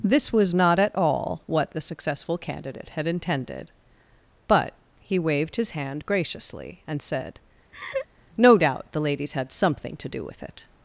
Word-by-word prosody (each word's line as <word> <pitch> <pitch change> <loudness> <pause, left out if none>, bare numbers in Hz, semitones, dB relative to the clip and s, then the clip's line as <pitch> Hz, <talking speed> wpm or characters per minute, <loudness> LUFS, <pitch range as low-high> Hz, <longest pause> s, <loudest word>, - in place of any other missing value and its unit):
This 270 +7 +4
was 205 -5 +5
not 175 0 +5
at 205 +2 +2
all 160 -3 0
what 160 -1 -1
the 155 - -6
successful 155 +1 -1
candidate 135 -5 -10
had 155 -1 -4
intended, 165 - -4 0.8
but - - +4 0.3
he 190 - -2
waved 155 +2 -1
his 230 -2 +1
hand 145 -2 -7
graciously 185 -2 -3
and 150 -2 -5
said, - - -3 1.0
"No 240 0 +10
doubt 155 -10 +1
the 155 - -2
ladies 145 0 -2
had 130 -2 -4
something - - +1
to - - -6
do - - -8
with - - -15
it." - - -14
160 Hz, 160 wpm, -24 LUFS, 145-185 Hz, 1.0 s, No